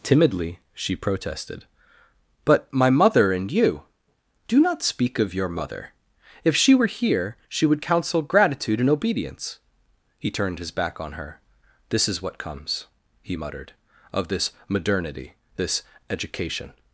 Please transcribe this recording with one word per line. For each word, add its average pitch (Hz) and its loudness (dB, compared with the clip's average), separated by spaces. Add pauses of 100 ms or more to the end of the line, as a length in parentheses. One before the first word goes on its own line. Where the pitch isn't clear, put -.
Timidly 98 2 (140)
she - -4
protested, - -6 (800)
"But - 2
my 131 4
mother 131 4
and 95 -4
you" 143 0 (640)
"Do 240 4
not 339 2
speak - -2
of 98 0
your 92 -2
mother! 73 -8 (500)
If 156 2
she - 6
were 247 6
here 110 -2 (120)
she - 0
would 147 2
counsel 170 0
gratitude 147 2
and 123 2
obedience." 147 -2 (580)
He - -4
turned 92 -4
his 85 -8
back 85 -4
on 78 -8
her. 76 -12 (480)
"This 113 0
is 90 -6
what 90 -6
comes," 73 -10 (360)
he 90 -6
muttered, 71 -10 (380)
"of 92 -4
this 90 -4 (160)
modernity, 85 -4 (180)
this - -4 (260)
education..." - -8 (200)